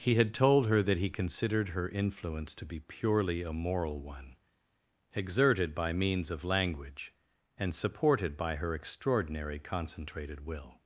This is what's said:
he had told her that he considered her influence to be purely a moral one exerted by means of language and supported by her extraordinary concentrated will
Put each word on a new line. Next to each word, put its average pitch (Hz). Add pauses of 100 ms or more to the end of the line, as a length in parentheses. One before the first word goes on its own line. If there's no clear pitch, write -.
he 120
had 110
told 135
her 107
that 95
he 92
considered 101
her 87
influence 87
to -
be 78
purely 95
a 82
moral 82
one 69 (800)
exerted 92
by 82
means 92
of 80
language 87 (420)
and 92
supported 104
by 82
her 82
extraordinary 78
concentrated 76
will 76